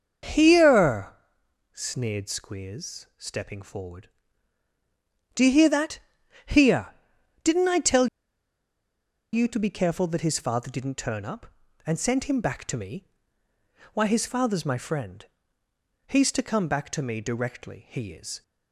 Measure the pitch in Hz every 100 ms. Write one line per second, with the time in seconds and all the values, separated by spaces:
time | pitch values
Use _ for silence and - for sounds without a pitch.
0 | _ _ - - 311 349 311 233 160 107
1 | 95 _ _ _ _ _ _ - - 131
2 | 117 104 98 - - 98 95 113 - -
3 | - _ - 110 98 101 95 104 92 87
4 | - _ _ _ _ _ _ _ _ _
5 | _ _ _ - 262 277 320 285 311 -
6 | _ _ _ - - 294 269 143 95 _
7 | _ _ _ _ - 330 370 359 - 254
8 | 254 _ _ _ _ _ _ _ _ _
9 | _ _ _ 226 233 226 202 - 175 165
10 | 180 165 160 - - 117 131 127 131 131
11 | - 107 101 226 - _ _ _ - 160
12 | - 262 - 269 156 131 - 127 95 151
13 | _ _ _ _ _ _ _ _ - -
14 | 214 220 - 247 254 190 151 123 - 151
15 | 101 95 - _ _ _ _ _ _ _
16 | _ 277 269 - - 220 160 143 - -
17 | 127 110 107 117 120 - - 98 _ -
18 | 104 80 - - _ _ _